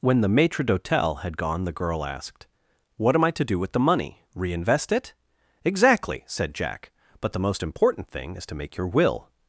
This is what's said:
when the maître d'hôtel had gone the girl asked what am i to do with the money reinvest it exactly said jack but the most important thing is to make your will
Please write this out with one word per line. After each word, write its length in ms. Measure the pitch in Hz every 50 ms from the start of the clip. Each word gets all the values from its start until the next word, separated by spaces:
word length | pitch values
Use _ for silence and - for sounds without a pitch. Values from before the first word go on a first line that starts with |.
when 200 | - 127 127 123
the 60 | 107
maître 380 | 95 104 135 160 170 - - 139
d'hôtel 560 | 113 98 92 _ - 160 - - 80 76 69
had 160 | 92 90 80
gone 280 | 78 82 80 80 87 92
the 60 | 87
girl 320 | 76 - 90 85 82 80 73
asked 440 | 69 69 65 - - _ _ - _ _ _ _ _ _ _ _ _ _
what 180 | - 107 120 131
am 80 | 160 165
i 60 | 165
to 140 | 165 - 147
do 140 | 110 101 87
with 120 | 92 -
the 80 | - 120
money 460 | 127 156 180 139 80 - - _ _ _ _
reinvest 580 | - 92 90 87 85 85 107 127 147 - -
it 220 | 214 254 - - _ _ _ _ _ _ _ _ _ _ _
exactly 600 | 180 196 185 214 269 240 - - - 69 - _
said 300 | - - - 90 73 -
jack 360 | - 85 64 50 - - - _ _ _ _ _ -
but 140 | - - -
the 60 | 92
most 240 | 92 101 98 -
important 460 | - 80 - - - 254 - - -
thing 300 | _ - 69 64 76 92
is 80 | 92 -
to 100 | - 78
make 220 | 73 73 76 -
your 100 | - 92
will 420 | 92 92 143 170 90 60 55 - _ _ _ _